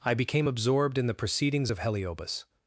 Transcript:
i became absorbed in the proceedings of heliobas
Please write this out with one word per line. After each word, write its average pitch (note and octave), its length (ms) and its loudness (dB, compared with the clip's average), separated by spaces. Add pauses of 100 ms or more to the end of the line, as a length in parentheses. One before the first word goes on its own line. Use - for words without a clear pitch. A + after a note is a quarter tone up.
i A#2+ 120 2
became D3 320 2
absorbed C3 500 2
in B2+ 120 0
the A2+ 60 0
proceedings C#3 580 0
of G#2 100 -2
heliobas F#2 640 -4 (220)